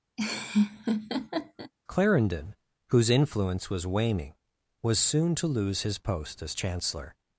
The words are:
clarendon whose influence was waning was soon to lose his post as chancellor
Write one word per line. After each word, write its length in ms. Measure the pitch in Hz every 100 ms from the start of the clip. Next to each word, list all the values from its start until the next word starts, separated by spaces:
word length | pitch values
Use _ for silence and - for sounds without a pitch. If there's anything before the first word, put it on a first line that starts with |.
| _ - 214 - - 208 208 - - 220 - - - 320 - - - _ -
clarendon 720 | - 202 175 107 85 82 - _ _ _
whose 220 | 123 113
influence 600 | 123 143 107 95 92 -
was 160 | 92 90
waning 480 | 98 117 98 71 - _ _ _ _
was 160 | 113 110
soon 380 | - 151 170 160
to 100 | 165
lose 360 | 123 98 95
his 160 | 107 101
post 440 | - 87 78 -
as 100 | 80
chancellor 640 | - 95 87 - 76 69 _ _